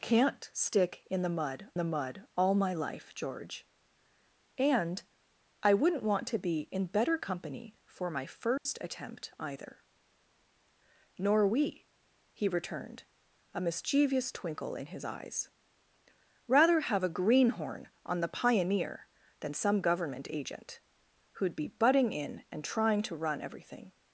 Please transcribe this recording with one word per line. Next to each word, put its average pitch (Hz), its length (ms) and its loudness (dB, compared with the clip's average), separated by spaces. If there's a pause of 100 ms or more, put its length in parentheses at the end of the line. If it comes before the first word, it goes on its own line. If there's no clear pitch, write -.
"Can't - 520 2
stick - 560 0
in 185 140 0
the 175 120 0
mud 151 420 -4
the 170 120 0
mud 143 460 -4
all 185 180 4
my 190 180 2
life, - 400 -4
George. - 540 -8 (920)
And 208 460 0 (600)
I 202 100 6
wouldn't 262 300 4
want 208 260 0
to 214 100 -2
be 170 320 -2
in 185 160 -2
better 247 300 2
company 170 580 -8 (100)
for - 240 -6
my 139 160 -4
first - 540 -4
attempt - 580 -10
either." - 440 -10 (1400)
"Nor 208 260 4
we," 233 420 0 (460)
he 208 140 0
returned, 175 560 -4 (500)
a - 60 -4
mischievous 262 720 0
twinkle - 440 -6
in 147 120 -8
his 165 160 -10
eyes. - 460 -8 (960)
"Rather 320 340 6
have 202 220 0
a 185 60 0
greenhorn 180 800 2 (160)
on 175 160 0
the 170 80 0
Pioneer 196 800 0 (320)
than 151 120 -6
some 208 280 0
government 170 480 -2
agent, - 500 -8 (540)
who'd - 240 -2
be - 100 -2
butting 254 460 4
in - 360 -6
and 151 140 -8
trying 220 400 0
to 175 140 -6
run 151 240 -2
everything. - 500 -12 (240)